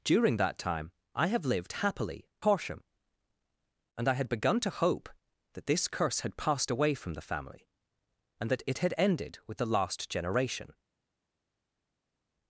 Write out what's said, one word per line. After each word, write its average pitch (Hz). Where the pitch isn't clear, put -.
During 180
that 92
time 82
I 143
have 202
lived 101
happily 120
Horsham, -
and 120
I 131
had 127
begun 131
to 196
hope -
that -
this 156
curse -
had -
passed -
away 120
from 85
the -
family, -
and 113
that 131
it 131
had 180
ended 170
with 110
the 123
last 101
generation. 101